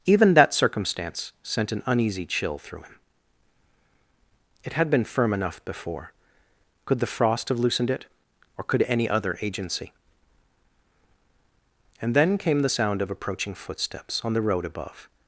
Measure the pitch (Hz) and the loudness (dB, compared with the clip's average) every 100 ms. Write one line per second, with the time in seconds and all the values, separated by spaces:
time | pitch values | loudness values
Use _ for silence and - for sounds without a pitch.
0 | - 202 208 156 143 - 123 - 95 - | 6 8 10 10 8 4 0 0 -4 -6
1 | 85 - - _ - - 107 104 - 120 | -8 -10 -14 _ -6 -4 -2 -4 0 0
2 | 113 92 82 - 90 73 - 82 - - | 0 -2 -6 -4 -4 -6 -10 -16 -16 -20
3 | _ _ _ _ _ _ _ _ _ _ | _ _ _ _ _ _ _ _ _ _
4 | _ _ _ _ _ _ 127 151 160 139 | _ _ _ _ _ _ -8 -2 2 2
5 | 110 - 117 101 92 - - 90 - 80 | 2 2 2 2 -2 -6 -12 -8 -8 -8
6 | - _ _ _ _ _ _ _ - 127 | -12 _ _ _ _ _ _ _ -4 -2
7 | 113 - 117 113 - 120 123 - 120 131 | -2 0 0 0 -2 0 0 0 -2 -4
8 | - _ _ _ _ - - 120 - 120 | -8 _ _ _ _ -12 -2 0 2 0
9 | 117 107 95 87 104 98 92 - - _ | 0 0 -2 -4 -6 -6 -8 -8 -10 _
10 | _ _ _ _ _ _ _ _ _ _ | _ _ _ _ _ _ _ _ _ _
11 | _ _ _ _ _ _ _ _ _ _ | _ _ _ _ _ _ _ _ _ _
12 | 117 123 165 196 170 147 139 - 107 101 | 0 2 2 2 0 0 0 0 0 0
13 | 95 95 - 92 - 92 - - - - | -4 -4 -6 -6 -8 -8 -12 -8 -8 -8
14 | - - 117 113 107 92 87 78 - - | -10 -6 -2 0 0 0 -2 -8 -10 -14
15 | - _ | -20 _